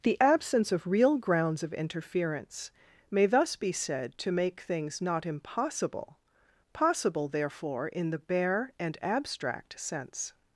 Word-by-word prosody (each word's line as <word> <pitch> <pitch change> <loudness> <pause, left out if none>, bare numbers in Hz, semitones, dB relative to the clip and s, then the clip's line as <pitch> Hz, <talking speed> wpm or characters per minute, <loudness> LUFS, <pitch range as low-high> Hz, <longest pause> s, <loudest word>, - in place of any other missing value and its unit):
The 235 -3 +3
absence 260 -6 +5
of 180 0 0
real 250 +10 +6
grounds 165 - +2
of 165 - -5
interference 160 -1 -4 0.4
may 200 0 +6
thus 270 - +4
be 195 -3 -2
said 135 -8 -3
to 190 - -2
make 180 0 0
things 155 -4 -4
not 170 -2 -1
impossible, 205 - -4 0.6
possible 310 - +2
therefore 145 -1 -3
in 170 0 -3
the 160 - -2
bare 180 - 0
and 165 -2 -4
abstract 230 +10 -3
sense. - - -5
180 Hz, 135 wpm, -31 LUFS, 160-220 Hz, 0.6 s, real